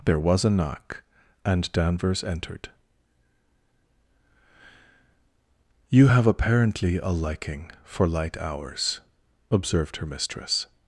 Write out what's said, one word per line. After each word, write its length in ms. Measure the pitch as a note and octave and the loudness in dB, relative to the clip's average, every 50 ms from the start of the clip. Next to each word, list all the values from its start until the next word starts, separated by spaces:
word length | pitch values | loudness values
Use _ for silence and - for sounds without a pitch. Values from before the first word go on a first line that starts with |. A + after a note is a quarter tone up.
| - | 2
There 140 | - E2 D2+ | 2 0 2
was 240 | D#2 F2 F2+ F#2+ A2+ | 4 2 2 4 4
a 60 | A2 | 2
knock, 540 | G#2 F#2+ E2 C#2+ C2 - _ _ - - _ _ _ _ _ _ _ _ _ | 2 2 0 -2 -6 -10 _ _ -16 -16 _ _ _ _ _ _ _ _ _
and 260 | G2+ F#2 F2+ E2+ - | 0 0 0 0 0
Danvers 520 | - F2+ E2 E2+ F2 F2 - F#2 F#2 - - | 0 0 2 2 0 0 0 -2 -2 -2 -4
entered. 460 | F#2 F2 E2 - - - - - - _ _ _ _ _ _ _ _ _ _ _ _ _ _ _ _ _ _ _ _ _ _ _ _ _ _ _ _ _ _ _ _ _ _ _ _ _ - - - - - - _ _ _ _ _ _ _ _ _ _ _ _ _ _ _ _ _ _ _ _ _ | -6 -6 -6 -8 -12 -12 -14 -16 -18 _ _ _ _ _ _ _ _ _ _ _ _ _ _ _ _ _ _ _ _ _ _ _ _ _ _ _ _ _ _ _ _ _ _ _ _ _ -20 -20 -20 -20 -20 -20 _ _ _ _ _ _ _ _ _ _ _ _ _ _ _ _ _ _ _ _ _
'You 180 | B2+ B2+ C#3 | 6 8 8
have 220 | C#3 B2 B2 A2+ | 8 8 6 4
apparently 720 | A2+ G2+ - - A2 A#2 A#2+ A#2 A2 G2+ - G2+ F2 F2 | 4 2 2 0 2 2 2 2 0 0 0 -2 0 0
a 120 | F2+ - F#2+ | 0 -2 -2
liking 600 | F2+ E2 D#2+ D#2 D#2 - - - D2+ C#2+ E2+ - - - _ | -2 -2 -2 -4 -6 -8 -8 -10 -10 -10 -14 -18 -20 -20 _
for 240 | - - - G2 | -16 -2 0 0
light 300 | E2+ E2 D#2+ D#2+ E2 - | 0 0 -2 -4 -4 -6
hours,' 640 | - E2 D#2+ D2+ C#2+ D2 C2+ C2+ - - - - - _ _ _ _ _ _ _ _ _ _ | -8 -8 -8 -8 -10 -12 -12 -8 -6 -6 -6 -6 -8 _ _ _ _ _ _ _ _ _ _
observed 460 | A2+ G2 F2+ - - E2+ D#2 - - | -2 -2 0 0 -2 -2 -2 -2 -6
her 80 | - E2 | -10 -10
mistress. 640 | D#2 C#2 B1+ - - - - - - - - - _ _ _ _ | -10 -8 -8 -8 -8 -8 -12 -6 -6 -6 -6 -6 _ _ _ _